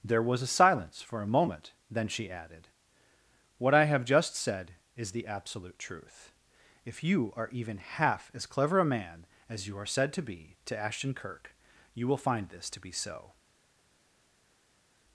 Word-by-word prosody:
There 115 0 +3
was 125 +1 +1
a 130 - -3
silence 180 +8 +5
for 115 -2 -7
a 100 - -6
moment, - - +1 0.2
then 115 -1 -1
she 110 -3 -5
added, 80 -2 -14 0.9
"What 135 +4 +5
I 150 0 +10
have 145 -4 +3
just 150 +6 +4
said 90 -2 -3 0.2
is 115 -5 -6
the 115 +2 -6
absolute 100 -3 -9
truth. - - -13 0.5
If 120 - -12
you 160 - +2
are 115 -1 -5
even 115 -4 -6
half 90 - 0
as - - -7
clever 150 +8 +3
a 185 - +6
man 90 - -3 0.2
as 110 -3 -8
you 100 -1 -9
are 100 - -9
said 135 +7 +1
to 190 - -3
be," 85 -8 -13
to - - -5
Ashton 105 +6 -3
Kirk, - - -13 0.4
"you 120 +1 -4
will 140 +1 +3
find 120 -9 -1
this - - -9
to - - -10
be - - -15
so." - - -6
115 Hz, 175 wpm, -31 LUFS, 100-135 Hz, 0.9 s, I